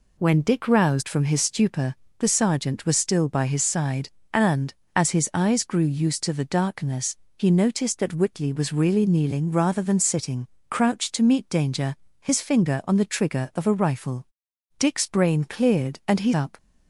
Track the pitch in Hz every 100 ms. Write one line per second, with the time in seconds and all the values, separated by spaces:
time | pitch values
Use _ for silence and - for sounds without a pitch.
0 | _ _ 165 156 151 254 - 233 170 135
1 | - 151 143 151 - - 214 - 131 -
2 | - _ 226 - 214 151 135 135 - 147
3 | - 180 151 139 131 139 - 175 143 131
4 | 135 - _ - 208 139 139 _ _ 185
5 | 170 170 147 175 190 240 - 180 156 143
6 | 160 - - 143 139 180 190 - 143 127
7 | - - - _ 190 175 220 - 247 -
8 | 190 160 196 - 143 139 143 147 165 202
9 | 202 165 147 143 165 165 170 196 190 196
10 | - 165 - 127 123 - _ - 240 247
11 | - - 226 262 - 170 143 131 135 143
12 | - _ - 277 - 269 160 135 - 196
13 | 208 - 175 135 131 - 175 202 175 131
14 | 139 127 - _ _ _ _ _ 277 -
15 | - 196 180 156 147 - 247 190 131 135
16 | - 196 208 175 135 - _ _